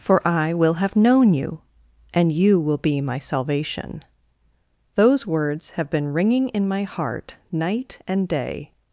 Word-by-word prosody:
For 190 Hz, -3 st, +3 dB
I 165 Hz, -1 st, +1 dB
will 165 Hz, -1 st, +3 dB
have 195 Hz, +4 st, -2 dB
known 235 Hz, -2 st, +6 dB
you, 155 Hz, +3 st, -5 dB, 0.5 s
and 170 Hz, -1 st, +3 dB
you 190 Hz, +4 st, +4 dB
will 150 Hz, -2 st, -1 dB
be 145 Hz, -3 st, 0 dB
my 130 Hz, -1 st, -4 dB
salvation.' 145 Hz, +2 st, -4 dB, 0.9 s
Those 240 Hz, +3 st, +4 dB
words 155 Hz, -1 st, -2 dB
have 160 Hz, -4 st, -5 dB
been 145 Hz, -2 st, -2 dB
ringing 230 Hz, -, +2 dB
in 205 Hz, -4 st, -1 dB
my 195 Hz, +1 st, -2 dB
heart 195 Hz, -, -7 dB
night 190 Hz, +10 st, -4 dB
and 190 Hz, -1 st, -1 dB
day. 150 Hz, -6 st, -5 dB
170 Hz, 155 wpm, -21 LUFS, 150-200 Hz, 0.9 s, known